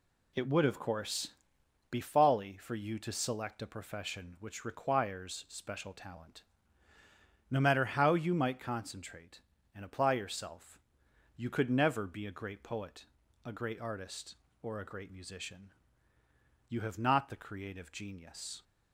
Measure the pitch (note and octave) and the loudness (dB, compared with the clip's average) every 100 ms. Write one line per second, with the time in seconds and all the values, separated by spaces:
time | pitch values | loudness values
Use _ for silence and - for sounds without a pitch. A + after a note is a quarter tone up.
0 | _ _ _ - B2+ D3+ C#3+ - - G#2+ | _ _ _ -4 2 6 4 2 -2 -2
1 | G#2 - - _ _ _ _ _ _ A#2+ | -2 -4 -6 _ _ _ _ _ _ -4
2 | - D3 D3+ A#2 G2 F#2+ - A2+ G#2 A2 | 4 8 8 8 0 -12 -8 -6 -4 -4
3 | A2+ G#2 - G#2+ G#2+ - G#2+ A2+ - G#2 | -4 -4 -2 -2 -4 -8 -10 -10 -8 -8
4 | F#2+ - F2 F2 A2 - - - - C3+ | -6 -8 -12 -12 -12 -8 -10 -6 2 2
5 | A2 F#2 F#2 - - - - G2 G2 F#2+ | 2 -4 -10 -12 -12 -14 -10 -10 -10 -12
6 | G2 E2+ D#2+ - _ _ _ _ _ - | -14 -14 -18 -20 _ _ _ _ _ -20
7 | - _ _ _ _ C3+ C#3 C3+ B2 - | -20 _ _ _ _ 4 6 6 4 6
8 | D3 F3 D#3+ F3 B2+ B2+ - A#2+ - F#2+ | 6 6 4 4 4 2 -4 -4 -4 -12
9 | F#2 E2+ E2+ - _ _ _ G2 G2 - | -12 -16 -20 -20 _ _ _ -12 -10 4
10 | C3+ B2+ F#2+ - F2+ E2+ - - _ _ | 4 4 -2 -6 -8 -12 -18 -20 _ _
11 | _ _ _ - A#2+ - B2 B2+ D#3 A2+ | _ _ _ -8 -2 0 2 4 4 2
12 | G2 G#2 G#2 F2+ G#2 G2+ - A2+ F#2 - | -6 -6 -8 -8 -10 -10 -6 -6 -6 -14
13 | - _ _ _ B2 G#2 A#2+ A2+ A#2 G#2 | -20 _ _ _ -12 -6 -6 -4 -6 -6
14 | F#2+ - - - _ _ A#2 G#2+ F#2+ G2+ | -8 -12 -14 -20 _ _ -8 -8 -8 -10
15 | F#2+ F#2 F2+ F#2+ - F#2 G2 _ _ _ | -10 -14 -12 -10 -12 -12 -20 _ _ _
16 | _ _ _ _ _ _ _ A#2 G#2+ G#2 | _ _ _ _ _ _ _ -4 -4 0
17 | A#2+ C3+ - G#2+ - G2 G2 F#2 F2 - | 4 4 4 -12 -10 -8 -8 -10 -12 -12
18 | G2+ F#2 E2 - - - _ _ _ | -12 -12 -16 -14 -12 -12 _ _ _